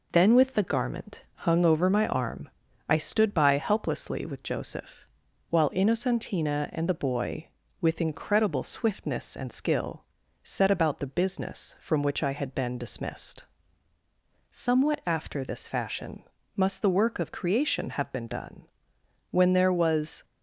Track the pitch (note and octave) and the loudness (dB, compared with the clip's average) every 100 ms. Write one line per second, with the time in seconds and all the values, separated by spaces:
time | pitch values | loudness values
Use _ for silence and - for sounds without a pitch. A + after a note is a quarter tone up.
0 | _ E3+ G3 A#3+ C4 - G3 C3+ B2 G#2+ | _ 4 6 6 6 2 0 0 0 -4
1 | - - - - - E3+ F3 D#3 F3+ G3+ | -10 -18 -20 -4 2 4 4 4 4 2
2 | G#3+ C3 B2+ - C#3+ _ _ _ - D#3 | 2 0 -2 -6 -12 _ _ _ -2 0
3 | - - G#3+ E3 C#3+ C#3+ - G#3+ - D3 | 0 2 2 4 4 2 0 0 0 -4
4 | - - - C#3 - A#2+ C3 - - - | -4 -4 -4 -8 -6 -6 -4 -8 -10 -20
5 | _ _ _ _ _ E3 D#3 F#3+ G3 A#3 | _ _ _ _ _ 2 2 2 2 2
6 | B3+ A#3 - F3+ D3+ D3 D3 - E3+ E3+ | 0 -2 0 0 0 0 -2 -2 -2 0
7 | C3+ B2 F#2+ - - _ _ _ E3 - | -2 -2 -2 -6 -10 _ _ _ 0 0
8 | D#3+ D3+ - G#3 G#3 C3+ - - A3+ - | -4 -4 0 0 2 -2 -4 0 -2 -2
9 | D#3 B2 - - B2+ - - C#3 - - | -4 -4 -4 -8 -6 -4 0 0 -2 -10
10 | _ _ _ _ - - F#3+ F#3 D#3+ - | _ _ _ _ -8 0 2 4 2 0
11 | E3 - F#3 - A#2+ - - - - D3+ | -4 0 -2 -2 -6 -6 -10 -12 -2 0
12 | C#3+ - C#3+ C#3 C3+ C#3 B2 B2 A#2 - | 0 0 -4 -2 -4 -2 -4 -4 -6 -6
13 | A2+ - - - - _ _ _ _ _ | -6 -8 -12 -12 -18 _ _ _ _ _
14 | _ _ _ _ _ - - B3+ D4 D4 | _ _ _ _ _ -4 2 4 4 0
15 | - E3 - D3 C3+ - - B2+ A2+ - | -2 -4 -4 -6 -4 -6 -4 -4 -4 -8
16 | - - - _ _ - F#3+ - G3+ F3+ | -8 -12 -16 _ _ 0 0 2 2 2
17 | A3+ A3+ D#3+ - E3+ G#3+ D4+ - - C3+ | 0 -2 -6 -4 -2 0 0 -4 -4 -4
18 | C#3 B2+ A2+ A2 - - - _ _ _ | -4 -6 -6 -8 -8 -16 -20 _ _ _
19 | _ _ _ F3+ F3+ F#3 F#3 F3+ E3 D#3 | _ _ _ 2 4 4 4 2 2 2
20 | D3+ - _ _ | 0 -6 _ _